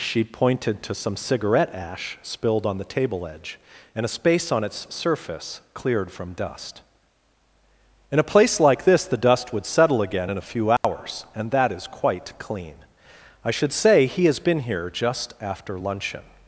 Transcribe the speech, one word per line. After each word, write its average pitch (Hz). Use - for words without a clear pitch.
She -
pointed 123
to -
some 101
cigarette 120
ash 90
spilled 110
on 101
the 95
table 104
edge, 80
and 113
a 117
space 170
on 113
its -
surface -
cleared 107
from 90
dust. -
"In 143
a 143
place -
like 139
this 185
the -
dust 123
would 107
settle 151
again 95
in 101
a -
few 110
hours, -
and 110
that 131
is 90
quite -
clean. 87
I 117
should 139
say 190
he 170
has 143
been 165
here 90
just -
after 98
luncheon." 98